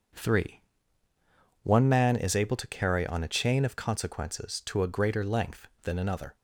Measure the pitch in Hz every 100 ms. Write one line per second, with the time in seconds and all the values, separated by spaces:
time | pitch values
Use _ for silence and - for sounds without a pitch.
0 | _ - - 107 - - _ _ _ _
1 | _ _ _ _ _ _ - 107 131 127
2 | 123 120 92 101 104 127 - - 95 90
3 | - 85 80 - 120 131 135 - - 107
4 | - - 78 - - - - 104 92 92
5 | 104 107 101 113 92 - - _ - 87
6 | 98 92 64 _